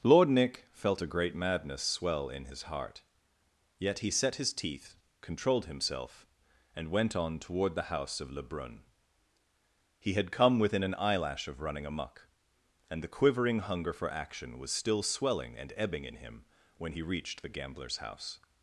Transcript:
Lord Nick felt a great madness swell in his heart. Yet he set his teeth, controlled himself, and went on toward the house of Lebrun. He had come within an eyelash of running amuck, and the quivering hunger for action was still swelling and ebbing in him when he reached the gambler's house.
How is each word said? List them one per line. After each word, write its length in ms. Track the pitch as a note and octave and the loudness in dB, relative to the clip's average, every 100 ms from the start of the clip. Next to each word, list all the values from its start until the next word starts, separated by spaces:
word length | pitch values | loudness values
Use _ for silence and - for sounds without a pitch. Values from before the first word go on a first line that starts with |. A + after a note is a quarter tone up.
Lord 260 | A#2 E3 E3 | 10 10 10
Nick 360 | B2+ B2+ - - | 6 4 0 -20
felt 320 | - G#2 F#2+ | -2 0 0
a 40 | E2 | 0
great 280 | F2 F2 | 0 0
madness 480 | D#2 F2+ F2+ C#2+ C2+ | 0 0 0 -2 -6
swell 440 | - - F2 D#2 C2+ | -4 -2 0 0 -2
in 180 | C2+ | -8
his 180 | C2 C2+ | -10 -12
heart. 400 | - D2 B1+ - _ _ _ _ _ _ _ _ | -8 -6 -6 -12 _ _ _ _ _ _ _ _
Yet 220 | F#2+ G2 | -2 0
he 100 | G#2 | -2
set 280 | - C3 - | 0 0 0
his 140 | B2+ | -4
teeth, 440 | - E2 C#2 - - _ _ | -2 -6 -6 -12 -20 _ _
controlled 460 | - D#2+ - B2+ D#2 | -8 -2 2 2 0
himself, 580 | C#2 - C2 B1 - - _ _ _ _ | -4 -4 -4 -8 -14 -20 _ _ _ _
and 140 | - D#2+ | -8 0
went 260 | G2 A2+ | 2 2
on 220 | F#2 E2 D#2+ | 2 0 -4
toward 380 | - F2 F#2+ | -4 2 2
the 160 | E2 - | 0 -2
house 280 | D#2+ C#2 - | -4 -4 -6
of 120 | C#2 | -6
Lebrun. 500 | C2+ C2 D2+ B1+ A1 - _ _ _ _ _ _ _ _ _ _ _ | -8 -6 -8 -8 -12 -20 _ _ _ _ _ _ _ _ _ _ _
He 140 | G#2 | 0
had 180 | F#2+ F#2 | 2 0
come 260 | - B2 A#2+ | 6 6 6
within 240 | G#2 G2+ | 4 4
an 140 | F#2+ F#2 | 0 0
eyelash 500 | G2+ G2 D2+ C#2 - | 2 2 0 -4 -8
of 140 | C#2 | -6
running 240 | D2+ D2 | -6 -4
amuck, 420 | D2 D2+ C2+ - - _ _ _ _ _ _ | -6 -6 -6 -12 -20 _ _ _ _ _ _
and 140 | E2 | -6
the 100 | - | -6
quivering 460 | - C#3 B2 A#2+ A2+ | 4 4 6 2 2
hunger 340 | G2+ F2+ E2+ | 0 -2 -2
for 160 | D#2 F2 | -4 -4
action 480 | D2+ D2 - C2 A#1+ | -4 -8 -12 -12 -12
was 140 | C2+ | -6
still 320 | - A2+ G#2+ | -4 0 2
swelling 520 | G2 - C3+ G2 A#1+ | 0 0 0 0 -4
and 160 | A#1+ C2+ - | -10 -10 -4
ebbing 280 | G#2+ D#2 | -2 -2
in 100 | C2+ | -8
him 300 | A#1 B1 A1+ - _ _ _ | -12 -14 -16 -20 _ _ _
when 140 | E2 | -8
he 100 | D#2+ | -6
reached 400 | D#2+ F2+ - - | -4 -4 -4 -12
the 80 | C#2+ | -10
gambler's 480 | - C#2 C#2 B1+ - | -8 -10 -10 -10 -8
house. 420 | A1+ G1+ - - _ _ | -10 -10 -14 -14 _ _